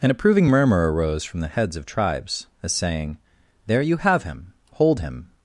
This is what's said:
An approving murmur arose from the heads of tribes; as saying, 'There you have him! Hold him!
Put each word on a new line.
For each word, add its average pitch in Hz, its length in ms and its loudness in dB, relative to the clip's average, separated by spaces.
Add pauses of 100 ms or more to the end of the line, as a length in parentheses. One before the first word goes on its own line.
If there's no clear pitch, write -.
An 135 60 4
approving 202 380 4
murmur 123 480 4
arose 78 320 -2
from 87 160 -8
the 78 80 -4
heads 101 260 -2
of 78 100 -8
tribes; - 640 -6 (160)
as 101 100 -6
saying, 78 460 -4 (480)
'There 120 160 0
you 160 140 0
have 185 260 0
him! 76 300 -12 (200)
Hold 156 280 2
him! 71 300 -10 (160)